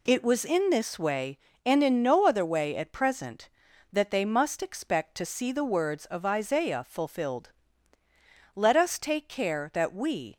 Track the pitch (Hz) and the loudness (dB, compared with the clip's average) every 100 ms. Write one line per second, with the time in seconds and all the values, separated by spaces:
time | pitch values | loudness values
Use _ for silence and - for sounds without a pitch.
0 | - 247 240 240 - 349 392 262 226 - | 4 2 4 0 2 2 4 2 0 -2
1 | 160 135 131 139 _ _ 240 277 285 247 | -2 -2 -4 -10 _ _ 2 4 4 4
2 | 240 339 403 214 165 160 147 - 156 - | 4 6 6 2 0 0 -2 -4 -8 -2
3 | 262 262 127 123 - _ _ _ _ 202 | -2 -2 -10 -12 -20 _ _ _ _ -2
4 | 202 196 202 226 294 - - - - 165 | 0 0 2 0 0 -4 -10 -12 -2 -2
5 | - - 175 - 247 262 277 180 156 151 | -2 -10 -8 -6 -4 -2 0 0 0 -6
6 | - 180 196 208 208 285 320 131 127 - | -8 -6 -2 -4 0 -2 0 -4 -6 -8
7 | 160 - 147 123 - _ _ _ _ _ | -6 -4 -6 -6 -10 _ _ _ _ _
8 | _ _ _ _ _ - 214 285 349 - | _ _ _ _ _ 2 4 4 2 -2
9 | 285 302 - - 196 151 147 - 135 185 | -4 -4 -4 -4 -2 -2 -4 -2 -2 -2
10 | 302 196 117 | -4 -4 -8